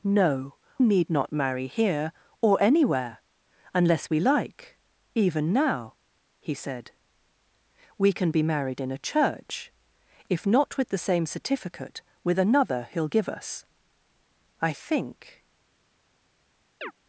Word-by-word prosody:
"No, 160 Hz, -10 st, +2 dB, 0.2 s
need 200 Hz, -9 st, +4 dB
not 145 Hz, -4 st, 0 dB
marry 130 Hz, -3 st, -1 dB
here 160 Hz, -, 0 dB, 0.3 s
or 205 Hz, -4 st, +4 dB
anywhere, 200 Hz, -, +3 dB, 0.5 s
unless 170 Hz, -2 st, +3 dB
we 155 Hz, -2 st, +1 dB
like, 295 Hz, -, 0 dB, 0.4 s
even 175 Hz, -7 st, +1 dB
now," 285 Hz, +7 st, 0 dB, 0.4 s
he -, -, -5 dB
said. -, -, -9 dB, 1.1 s
"We 200 Hz, 0 st, +5 dB
can 180 Hz, -2 st, 0 dB
be 160 Hz, 0 st, +2 dB
married 145 Hz, -4 st, -1 dB
in 130 Hz, 0 st, -4 dB
a 135 Hz, -, -8 dB
church, 305 Hz, -1 st, -1 dB, 0.6 s
if 180 Hz, +1 st, -1 dB
not 260 Hz, +9 st, +3 dB
with 265 Hz, -, 0 dB
the 195 Hz, -2 st, -3 dB
same 175 Hz, -3 st, +1 dB
certificate 190 Hz, -, -5 dB, 0.2 s
with 175 Hz, +1 st, +1 dB
another 190 Hz, -, +3 dB
he'll 160 Hz, -2 st, -2 dB
give 220 Hz, -1 st, +1 dB
us, -, -, -7 dB, 1.0 s
I -, -, +2 dB
think. 310 Hz, -, -6 dB
175 Hz, 120 wpm, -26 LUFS, 150-220 Hz, 1.1 s, We